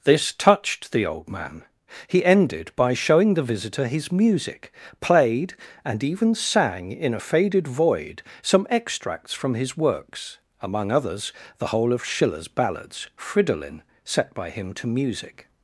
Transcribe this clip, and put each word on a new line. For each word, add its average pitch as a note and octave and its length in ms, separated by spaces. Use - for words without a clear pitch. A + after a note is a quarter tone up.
This D3 300
touched - 580
the A2 140
old D#2 240
man; D2+ 360
he F3+ 180
ended E3+ 500
by B2 200
showing F3+ 400
the D#3+ 80
visitor A2+ 420
his D3 260
music, G3 640
played D3+ 540
and B2+ 180
even F#3+ 300
sang F#2+ 580
in C3+ 220
a G#2 60
faded F3 500
void B2 540
some G3 280
extracts - 640
from C3 220
his B2+ 200
works, - 640
among G2+ 280
others A2 440
the - 100
whole A#2 240
of A#2+ 140
Schiller's F2 420
ballads, - 680
Fridolin, D#2 680
set - 280
by E2+ 160
him G2+ 260
to - 120
music. A#2+ 600